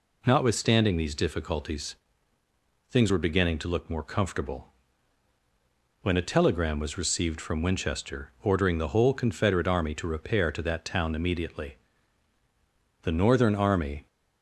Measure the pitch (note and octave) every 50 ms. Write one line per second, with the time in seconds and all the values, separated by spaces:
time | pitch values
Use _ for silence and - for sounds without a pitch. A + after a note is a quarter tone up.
0 | _ _ _ _ - B2 B2+ D3 C3+ B2 G#2 - - A#2+ A2+ A2+ G#2+ A2 F2+ E2
1 | D#2+ D2 D2+ - F2+ E2 - E2 D#2 - E2 D2+ - - D#2+ D2 - - - _
2 | _ _ _ _ _ _ _ _ _ _ _ _ _ _ _ _ _ _ - B2+
3 | A#2 G2 G2 F2 D#2 E2 D2+ F#2 F2+ E2+ E2 D#2 - F2 F2 E2 - - F2 D#2
4 | D2+ - - A2 G2 F2 - - D2+ D2 C2+ B1 - _ _ _ _ _ _ _
5 | _ _ _ _ _ _ _ _ _ _ _ _ _ _ _ _ _ _ _ _
6 | - G#2+ F2+ F2+ F2 - - E3 F3 D3 F2+ D#2+ E2 D#2 D2+ D2 D2+ D2+ - -
7 | E2 - - - F2+ E2 D#2 - - - F2 D#2+ D#2 F2+ F#2+ - - D#2 C#2 -
8 | - - C#2 C#2 C#2 - _ _ - G#2 F#2+ F#2 G2 F#2 E2+ E2 D#2+ D2+ - A2
9 | A#2 C3+ C3 - - A2+ G#2+ - A2 G#2 F#2 F2 D#2+ F#2 F2+ F2 D#2+ D2+ D2+ -
10 | - E2+ D#2+ D#2 _ - A#2 G#2 F2 D#2 D#2 - D#2+ E2 D#2+ E2 _ - - F#2+
11 | E2 E2 D#2+ D#2 E2+ F2+ F2 E2+ E2 D#2+ - - D2+ C#2+ - _ _ _ _ _
12 | _ _ _ _ _ _ _ _ _ _ _ _ _ _ _ _ _ _ _ _
13 | _ E2 D#2+ D#2+ F#2+ A2+ C3 A#2+ B2 G#2+ G2+ G2 G2+ G2+ G2 F2 D2+ C#2 C#2+ D2
14 | - _ _ _ _ _ _ _